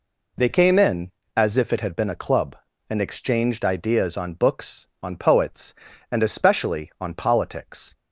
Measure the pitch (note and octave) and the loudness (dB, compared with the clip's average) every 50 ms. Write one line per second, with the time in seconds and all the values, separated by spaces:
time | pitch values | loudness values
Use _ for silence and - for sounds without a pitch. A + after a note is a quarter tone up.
0 | _ _ _ _ _ _ _ - B2+ A#2+ - - F3+ F#3 F#3 G3 G3+ C3 F#2 F2 | _ _ _ _ _ _ _ 0 0 2 4 4 4 4 6 4 4 2 2 -2
1 | F2 F2+ _ _ _ _ _ A2+ A2 G#2+ G#2 B2+ A#2+ - A#2+ A2 A2 G2 E2+ - | -6 -10 _ _ _ _ _ 2 2 2 2 0 0 0 -2 -2 -2 -4 -2 -2
2 | A2 G2+ F2 - - - C3+ A2 E2 C#2+ C2+ - _ _ _ _ _ _ A2 G#2+ | -4 -4 -4 -8 -2 0 0 0 0 -2 -8 -20 _ _ _ _ _ _ -2 -2
3 | G2+ - - - - - A#2+ A#2 A#2 B2 A#2 - - F#2+ F#2+ F2+ - A2 A#2 A2+ | -2 -4 -4 -6 -2 0 0 2 2 0 -2 0 -2 -2 -2 -2 -2 0 2 2
4 | F#2+ F2 - G2 F2+ F2+ E2+ - A#2+ C3+ C#3 - - - - - - _ _ _ | 0 0 -2 -6 -8 -8 -2 2 2 2 2 0 -12 -12 -12 -14 -18 _ _ _
5 | - F#2 F2+ E2+ - D#3+ C#3+ G#2+ E2 D2+ _ - - - _ - - - - - | -10 -10 -10 -2 2 4 4 4 2 0 _ -12 -14 -14 _ -20 -20 -20 -20 -20
6 | _ _ B2 A#2 A2 G#2+ - - - F#3+ G#3 - - G#2 E2+ D#2 D#2 - _ _ | _ _ 0 0 0 0 0 2 2 2 2 2 -2 -4 -4 -6 -6 -12 _ _
7 | F#2 F2 E2 - - A#2 A#2+ A2+ E2+ - - - - _ - - - - _ _ | -8 -8 -8 -4 0 0 2 2 0 -2 -6 -12 -12 _ -18 -18 -18 -18 _ _
8 | _ _ | _ _